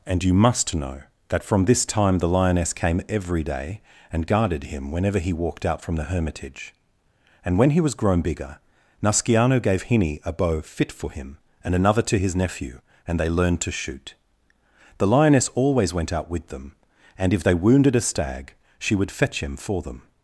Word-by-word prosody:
And 90 -1 -2
you 90 -1 +3
must 120 +3 +4
know 70 -4 -6 0.3
that - - -2
from 95 -3 +2
this 125 +2 +4
time 100 -5 +1
the 85 -1 0
lioness 90 -2 +2
came 90 +1 -1
every 90 -6 -3
day, 80 +10 -7 0.3
and 80 0 -3
guarded 105 -9 0
him 70 -1 -10
whenever 100 +5 -1
he 95 +1 -4
walked 85 -2 -5
out - - -2
from 85 - -6
the 75 -2 -5
hermitage. 75 -6 -7 0.7
And 90 +4 0
when 140 +4 +6
he 175 - +3
was 150 -7 +1
grown 95 -6 +1
bigger - - -7 0.4
Nasciano 115 +4 +4
gave 95 -4 0
hini 90 -11 +1
a - - -4
bow 80 -3 -1
fit - - -4
for - - -9
him, 70 +3 -14 0.3
and 90 - -2
another 105 +6 +3
to 115 - 0
his 95 -1 -2
nephew, 80 -9 -5 0.3
and 85 0 -2
they 80 0 -1
learned 90 0 +1
to - - -3
shoot; 65 - -8 0.8
the - - +1
lioness 145 +3 +6
always 125 -8 +1
went 85 -1 -4
out 75 0 -5
with 85 -1 -7
them, 70 0 -14 0.4
and 95 +1 +1
if 105 - 0
they 95 - +4
wounded 130 +10 +5
a 120 - +3
stag 65 -7 -4 0.2
she 105 - 0
would 100 -1 -2
fetch - - -1
him 70 0 -9
for - - -5
them. - - -14
90 Hz, 195 wpm, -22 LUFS, 80-105 Hz, 0.8 s, when